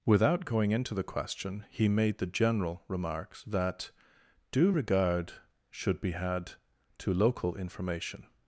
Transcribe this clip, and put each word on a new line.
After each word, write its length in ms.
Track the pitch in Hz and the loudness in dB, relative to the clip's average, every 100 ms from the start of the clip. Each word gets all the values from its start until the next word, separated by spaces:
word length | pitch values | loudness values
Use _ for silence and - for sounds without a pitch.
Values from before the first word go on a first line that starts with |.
Without 400 | - 104 113 175 | 6 6 6 2
going 260 | 185 113 104 | 0 0 2
into 240 | 113 127 | 0 -2
the 80 | 98 | -4
question, 600 | - - - - 95 98 - | -4 -6 -6 -8 -8 -8 -12
he 180 | - 110 | 2 4
made 300 | 104 110 104 | 4 2 0
the 80 | |
general 560 | 90 - 113 113 87 87 - | -4 0 0 2 -2 -6 -6
remarks 560 | 92 85 80 92 - | -4 -2 -4 -8 -16
that 480 | - 101 90 - - _ _ _ _ _ _ | -4 0 0 -4 -14 _ _ _ _ _ _
"due 200 | 127 185 | 2 4
regard 640 | 175 113 95 92 87 85 - _ _ _ | 2 2 2 4 2 -2 -12 _ _ _
should 280 | - - 87 | -4 -2 0
be 140 | 92 | -2
had 400 | 85 90 90 90 - _ _ _ - | -4 -4 -4 -6 -16 _ _ _ -8
to 140 | - | -2
local 440 | 90 110 - 87 98 | 2 2 2 -4 -4
information." 720 | 90 - 92 87 - - - _ | -8 -6 -6 -4 -8 -12 -20 _